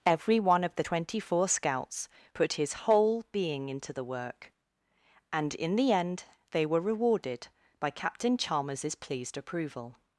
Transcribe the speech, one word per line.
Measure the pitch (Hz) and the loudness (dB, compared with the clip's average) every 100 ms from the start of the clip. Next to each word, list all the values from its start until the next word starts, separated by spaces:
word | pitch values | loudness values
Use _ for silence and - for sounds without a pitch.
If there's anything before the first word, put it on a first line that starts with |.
Every | - 165 - 226 | 4 2 4 4
one | 190 175 | 6 4
of | 175 | 2
the | - | -2
twenty | 147 170 170 226 | -2 -2 -2 -6
four | - 175 185 | 0 0 2
scouts | - 151 131 - - - - - | 0 0 -2 -6 -10 -12 -16 -20
put | - 165 | -2 -2
his | - 147 - | 0 -4 -2
whole | - 214 214 226 - | 4 6 6 2 -4
being | 202 175 143 135 | -2 -2 -2 -6
into | 135 - | -8 -8
the | 139 | -8
work, | 123 127 123 - - _ _ _ _ _ _ _ _ | -6 -6 -8 -12 -20 _ _ _ _ _ _ _ _
and | 156 151 | -2 -2
in | - 165 208 | -2 -2 2
the | 269 | 4
end | 190 175 180 - _ _ | 2 0 -6 -12 _ _
they | 165 156 | -2 2
were | 165 | 2
rewarded | 190 220 233 214 131 123 - _ _ _ | 0 0 2 2 -2 -8 -12 _ _ _
by | 147 | -6
Captain | - 170 - 233 247 | -2 -6 -2 0 0
Chalmers's | - 151 139 139 151 - | 0 0 -2 -6 -6 -8
pleased | - 131 123 143 | -8 -8 -6 -10
approval. | - 175 151 131 120 120 _ | -8 -6 -6 -8 -12 -16 _